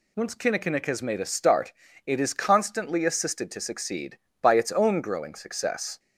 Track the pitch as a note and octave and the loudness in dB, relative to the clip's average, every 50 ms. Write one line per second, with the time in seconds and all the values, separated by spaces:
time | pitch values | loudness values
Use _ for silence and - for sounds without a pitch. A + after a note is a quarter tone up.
0 | _ _ _ G#3 A#3 A3+ - _ - A#3+ G#3+ - - F3 D3+ C#3 - D3+ C3 A2 | _ _ _ -4 -4 -4 -4 _ 0 0 0 0 -2 -2 -2 -2 -2 -2 -4 -2
1 | B2 B2 A2 F#2 F#2+ - - - - D#3+ G#2+ C#2+ - - _ _ _ _ _ - | -2 -4 -2 -2 -4 -4 -6 2 4 6 6 6 2 -4 _ _ _ _ _ -12
2 | _ - C3+ C3 C#3 C3 - - - - G3 G#3+ G#3 - - A3 G3 C#3+ E3+ E3+ | _ -4 0 0 0 -2 -2 -4 4 4 4 4 4 0 -6 -6 -4 -2 -2 0
3 | D#3+ E3 - - - D#3+ - - A2 F2 - G#2 - - A#2 - - - G2+ E2 | 0 0 0 0 -4 -4 -4 -4 -6 -8 -6 -10 -8 -8 -8 -8 -8 -6 -6 -6
4 | C#2+ C#2 - _ _ _ _ _ - A#2+ A2+ A2+ A2+ - - F#3+ G#3+ A3 G3+ E3+ | -6 -10 -12 _ _ _ _ _ 4 6 6 6 4 2 2 2 4 4 2 0
5 | - G#2+ F#2+ E2 D2 D#2 - - - - - - - - - - - - - _ | -2 -2 -4 -4 -6 -10 -12 -16 -16 -12 -8 -4 -4 -4 -4 -4 -8 -10 -12 _
6 | _ _ _ | _ _ _